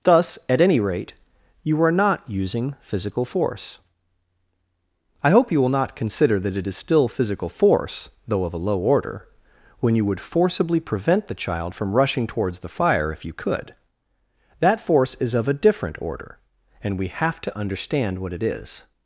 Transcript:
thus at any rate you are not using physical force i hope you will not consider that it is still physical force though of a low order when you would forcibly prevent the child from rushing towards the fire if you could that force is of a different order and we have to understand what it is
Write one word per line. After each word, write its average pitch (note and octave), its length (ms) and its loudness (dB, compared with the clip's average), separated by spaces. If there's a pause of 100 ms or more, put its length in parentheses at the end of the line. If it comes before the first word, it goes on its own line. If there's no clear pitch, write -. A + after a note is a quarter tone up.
thus F3 360 4 (100)
at B2+ 120 4
any F3 180 6
rate G2 340 -2 (500)
you D#3 200 0
are E3 80 4
not F#3+ 360 0
using A#2 540 -4
physical G#2 440 -4
force - 520 -4 (1500)
i C#3+ 60 4
hope A#3 220 4
you D3+ 100 4
will B2+ 80 4
not C3+ 260 -2
consider A2+ 440 2
that F#2+ 180 -2
it F#2 80 -4
is F#2+ 100 -4
still D3+ 320 2
physical G2+ 420 -2
force - 600 2 (180)
though G2 180 0
of E2 80 -6
a E2+ 100 -6
low G2+ 160 0
order A2+ 480 -2 (520)
when A#2 160 2
you A2 100 2
would G2 140 0
forcibly E3+ 600 0
prevent D#3+ 480 0
the - 80 -6
child E2+ 400 -6
from G2 180 -4
rushing C3 320 2
towards F#2+ 360 -4
the - 120 -12
fire G2 380 0
if D2+ 120 -12
you E2 100 -10
could - 420 -6 (840)
that G3+ 220 2
force C3+ 340 2
is A#2+ 200 -2
of A#2 120 2
a C#3 60 0
different C#3+ 480 0
order - 380 -10 (440)
and G2+ 140 -2
we F#2+ 100 -2
have D#3+ 340 -4
to - 160 -8
understand G2+ 600 -4
what F#2 160 -6
it F2 80 -8
is - 420 -6 (220)